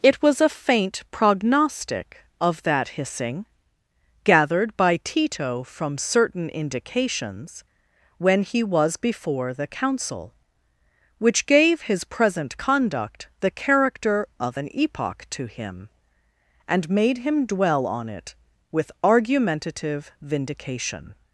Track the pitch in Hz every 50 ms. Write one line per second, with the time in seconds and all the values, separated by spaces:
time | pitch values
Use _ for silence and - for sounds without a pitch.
0 | - 262 269 - - 294 269 - 311 302 - - - - 240 226 190 196 - -
1 | - _ - - 226 208 202 185 202 233 262 285 302 302 - - - - 120 95
2 | 85 _ - - _ _ _ _ 170 175 165 - - 165 147 135 123 - - -
3 | 139 - - - 127 117 127 175 220 _ _ _ _ _ _ _ _ _ _ _
4 | _ _ _ _ _ - 180 160 151 147 165 180 220 220 - - 190 175 170 160
5 | _ - - 320 311 294 - - 147 131 123 123 127 - - - 165 147 143 139
6 | - - - 240 233 - - 180 170 156 - 160 151 143 131 123 _ - - 247
7 | 262 247 - - 127 104 95 98 135 180 - - _ _ _ _ _ _ _ _
8 | _ _ _ _ 170 185 190 202 196 - - 240 233 202 180 160 151 160 160 -
9 | - 233 220 - - 165 143 131 127 127 127 135 143 - - - 262 269 269 254
10 | - - - 92 80 - _ _ _ _ _ _ _ _ _ _ _ _ _ _
11 | _ _ _ _ 208 233 - - - - 285 294 311 330 339 302 - - 208 175
12 | - _ - - 233 208 180 170 147 127 - - - - 269 277 254 208 151 123
13 | 104 110 - _ - _ _ _ - 190 _ - - - 277 277 269 262 _ -
14 | - 220 208 208 208 _ _ _ 123 123 127 135 143 - - 262 302 302 - -
15 | 123 92 95 - - _ - - 131 113 - - 110 98 90 90 98 - _ _
16 | _ _ _ _ _ _ _ _ _ _ _ _ _ - 175 190 160 156 196 208
17 | 214 247 262 247 240 302 302 302 262 214 208 185 196 175 151 139 127 98 107 120
18 | 113 113 104 87 _ - - _ _ _ _ _ _ _ - 160 151 - - _
19 | - 190 220 240 220 226 269 285 240 185 156 151 - 170 - - - 151 147 147
20 | 147 - _ _ 151 143 151 143 135 135 143 - - - 127 117 - - - 82
21 | 71 87 98 _ _ _